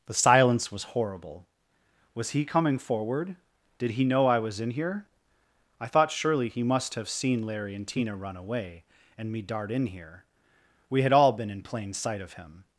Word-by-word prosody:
The - - -9
silence 125 -2 +6
was 100 -2 -7
horrible. 100 -7 -6 0.7
Was 115 0 -5
he 145 +1 0
coming 155 -2 +2
forward? 135 - -4 0.4
Did 120 -2 -2
he 130 +4 0
know 130 +1 +4
I 120 -2 +5
was 110 -2 -5
in 115 +1 -3
here? 175 +9 -5 0.7
I 115 - -7
thought 155 +5 +4
surely 155 -6 +1
he 120 +2 -5
must 130 +1 0
have 110 -2 -7
seen 125 -4 -1
Larry 105 -2 -6
and 100 0 -9
Tina 110 -1 -3
run 95 -1 -10
away, 90 -3 -8 0.3
and 110 0 -8
me 110 0 -6
dart 105 +1 -6
in 130 +1 0
here: 90 -3 -14 0.7
we 135 0 +3
had 135 0 +2
all 140 -1 +9
been 110 -2 -7
in 100 -1 -10
plain 100 -4 -8
sight 105 +1 -4
of 95 - -13
him. 90 +1 -19
115 Hz, 190 wpm, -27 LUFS, 100-130 Hz, 0.7 s, all